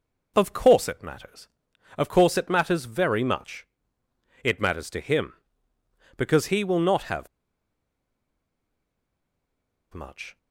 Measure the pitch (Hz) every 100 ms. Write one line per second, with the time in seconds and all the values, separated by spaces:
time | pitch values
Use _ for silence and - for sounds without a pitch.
0 | _ _ _ - 196 - 254 233 - -
1 | 80 67 - - - _ _ _ _ -
2 | 147 180 175 - 175 180 160 170 123 113
3 | 175 107 127 85 - - _ _ _ _
4 | _ _ _ _ 127 104 101 82 80 82
5 | - 147 71 - _ _ _ _ _ _
6 | _ - 127 156 - 202 196 180 170 190
7 | - 76 - _ _ _ _ _ _ _
8 | _ _ _ _ _ _ _ _ _ _
9 | _ _ _ _ _ _ _ _ _ 85
10 | 69 - - _ _